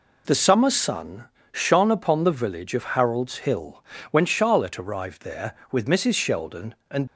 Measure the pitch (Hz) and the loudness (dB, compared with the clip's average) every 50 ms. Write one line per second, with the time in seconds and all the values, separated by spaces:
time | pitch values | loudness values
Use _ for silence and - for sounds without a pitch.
0 | _ _ _ _ _ - 151 - - - 190 220 254 277 - - - - 113 82 | _ _ _ _ _ 0 0 4 6 6 6 6 4 2 2 0 -4 -4 -6 -6
1 | 80 80 87 107 120 _ _ _ _ _ - - - - 165 175 202 220 226 190 | -8 -12 -14 -16 -18 _ _ _ _ _ -10 -6 2 4 6 6 6 4 2 2
2 | - - 156 156 165 180 160 123 117 104 87 82 90 - - 120 - - - 135 | 2 0 2 4 2 0 2 0 -4 -4 -4 -6 -8 -4 -4 -4 -4 -2 2 2
3 | 123 117 117 123 127 127 - - - 143 120 87 - 73 - - _ - - - | 2 2 2 -2 -4 -4 -8 -6 -2 -2 -2 -2 -4 -10 -16 -20 _ -20 -18 -18
4 | - - - 151 175 - - - 214 233 226 165 104 92 - - 90 98 104 95 | -12 0 2 2 2 2 0 0 2 4 4 2 2 0 -6 -10 -8 -8 -6 -6
5 | 92 95 - _ - 87 78 80 98 110 - - - _ - 127 104 131 170 185 | -8 -8 -12 _ -12 -12 -8 -8 -8 -8 -10 -12 -12 _ -4 -2 0 0 0 0
6 | - 247 220 - - - 113 85 80 78 - 87 95 113 - _ _ _ 143 143 | 2 0 -2 0 -2 -2 -2 -2 -4 -8 -10 -10 -12 -12 -14 _ _ _ -4 -4
7 | 139 127 _ | -4 -4 _